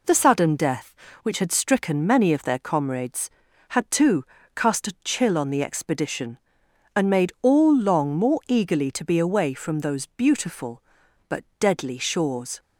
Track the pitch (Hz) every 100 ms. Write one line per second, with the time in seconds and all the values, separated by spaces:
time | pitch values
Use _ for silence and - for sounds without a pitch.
0 | - 349 294 226 165 147 151 127 - _
1 | - - 220 202 175 - - 262 - 147
2 | 165 254 190 147 - 127 - 156 139 127
3 | 127 - - _ _ _ _ 131 - -
4 | 294 165 - _ _ - - - - -
5 | - - 240 165 139 139 143 - - 156
6 | 151 - 120 120 _ _ _ _ _ 208
7 | 196 190 180 _ 254 285 311 285 196 170
8 | 143 147 240 311 - 240 190 160 139 -
9 | 156 170 170 202 151 131 - 156 151 139
10 | - - 262 294 170 - 120 117 _ _
11 | _ _ _ - _ _ 214 175 131 123
12 | - 180 151 127 123 - _